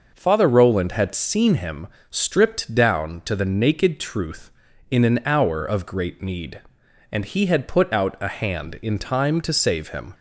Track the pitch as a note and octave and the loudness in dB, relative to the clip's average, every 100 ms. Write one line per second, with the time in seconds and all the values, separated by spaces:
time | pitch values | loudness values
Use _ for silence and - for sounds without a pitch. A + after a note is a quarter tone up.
0 | _ - F3+ G#3+ F3 B2 B2 G#2 F2+ A2+ | _ -4 0 4 6 8 6 6 0 -2
1 | G2 - - G#3 A#3 D3 E2+ D2+ E2+ _ | -2 -2 -4 2 2 2 -2 -10 -14 _
2 | _ - - - A3 - - A2+ A#2 E2+ | _ -6 -2 2 2 0 -2 2 4 2
3 | D#2 E2+ - G2+ F#2+ G2 B2 D#3+ F#3 D3+ | -4 -8 -6 -2 0 2 2 2 0 0
4 | - A2 D#2+ D2+ - _ _ _ _ B2 | -8 -6 -6 -8 -18 _ _ _ _ 2
5 | A#2+ A#2+ C#3 D3+ G#2 D#2 D#2 G#2 F2 F#2+ | 4 2 0 0 0 -2 -4 -4 -4 -4
6 | F2 - F#2+ F2+ D2+ - - _ _ _ | -4 -6 -8 -8 -10 -14 -20 _ _ _
7 | _ G#2+ G#2 F#3+ G3 D#3+ - F3 F#3 G#2+ | _ -6 -4 -2 0 0 2 0 2 0
8 | G2 - G2 - G#2+ E2+ D2 - A2 G#2 | 0 -2 -8 -4 -4 -4 -8 -8 -4 -4
9 | - C3 C#3+ D#3+ D#3+ D3+ A#2 E2 D2+ C#2+ | -2 -2 0 -2 -2 -2 0 -2 -6 -12
10 | A#1+ - | -12 -18